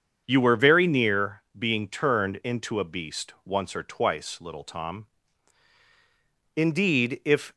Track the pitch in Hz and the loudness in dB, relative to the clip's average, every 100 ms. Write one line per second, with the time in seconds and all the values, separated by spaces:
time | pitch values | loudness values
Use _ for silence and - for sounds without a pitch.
0 | _ _ - 131 123 113 139 170 180 139 | _ _ 0 4 4 6 6 6 4 4
1 | 110 101 101 104 _ 104 117 107 104 - | 2 2 -2 -6 _ -6 -2 -2 -4 -2
2 | 147 117 98 98 123 120 - 107 87 87 | 0 2 0 -4 -6 -6 -4 -4 -4 -8
3 | 80 - - - - 98 92 87 - - | -10 -12 -14 -18 -4 -4 -2 -10 -12 -2
4 | 110 78 - - 82 76 73 85 80 98 | -2 -2 -8 -12 -12 -14 -12 -8 -8 -10
5 | 107 _ _ _ _ _ _ _ _ _ | -14 _ _ _ _ _ _ _ _ _
6 | _ _ _ _ _ - 165 156 202 135 | _ _ _ _ _ -2 0 2 2 2
7 | 120 131 147 143 - | 0 -4 0 0 0